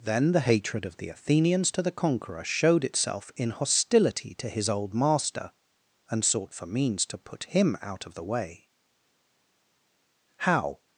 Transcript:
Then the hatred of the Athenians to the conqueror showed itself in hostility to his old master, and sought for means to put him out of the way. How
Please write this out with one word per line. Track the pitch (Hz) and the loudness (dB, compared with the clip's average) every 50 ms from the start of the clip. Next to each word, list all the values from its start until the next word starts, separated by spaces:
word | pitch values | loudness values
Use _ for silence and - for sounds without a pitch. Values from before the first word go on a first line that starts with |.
| 113 | -2
Then | 107 107 120 139 165 | -2 0 2 2 4
the | 180 170 | 4 4
hatred | 131 123 117 107 - - - 110 92 | 4 4 4 4 4 -2 -6 -6 -6
of | 95 - | -6 -10
the | - 92 85 | -10 -12 -12
Athenians | - - - - 147 156 160 170 180 185 185 - - | -12 -10 0 2 4 4 4 4 2 2 0 0 -2
to | - 175 | -2 -2
the | 185 | -2
conqueror | - - 180 165 131 107 - - 87 82 - | -2 0 0 0 0 -2 -4 -8 -10 -10 -6
showed | - - - - 160 170 165 - | -6 -2 2 4 4 4 4 2
itself | - - - - - 101 101 - - - | 0 -2 -2 -2 -2 -4 -8 -10 -12 -6
in | - 127 117 | -4 -4 -4
hostility | 104 - 143 - - - - _ - 226 196 127 - - - 110 98 | -2 -4 -2 0 0 0 2 _ 4 6 6 4 0 -2 -10 -10 -12
to | - - 113 | -8 -10 -6
his | - 107 104 | -4 -2 0
old | 110 104 101 104 98 98 | 0 0 -2 -4 -4 0
master, | 117 135 151 156 147 - - _ - 95 90 _ _ _ _ _ _ _ _ _ _ _ - | 2 2 4 2 2 0 -4 _ -8 -10 -10 _ _ _ _ _ _ _ _ _ _ _ -4
and | - 113 107 | -4 0 0
sought | - - 110 95 - - | 0 0 -2 -4 -6 -12
for | - - | -14 -10
means | 85 101 127 139 127 101 90 - | -6 -2 0 0 0 0 -2 -4
to | - - 101 | -6 -8 -14
put | _ - - - - | _ -16 -14 -14 -14
him | - - 185 202 160 98 - - | -2 2 2 2 2 0 -2 -8
out | 101 95 - - | -10 -10 -10 -12
of | 87 - | -14 -12
the | 85 85 | -12 -8
way. | 95 113 120 101 82 87 - _ _ _ _ _ _ _ _ _ _ _ _ _ _ _ _ _ _ _ _ _ _ _ _ _ _ _ _ _ _ _ _ _ _ _ | -4 -4 -4 -4 -6 -12 -20 _ _ _ _ _ _ _ _ _ _ _ _ _ _ _ _ _ _ _ _ _ _ _ _ _ _ _ _ _ _ _ _ _ _ _
How | _ - 185 175 139 78 71 71 _ _ _ _ | _ 0 2 2 2 2 0 -4 _ _ _ _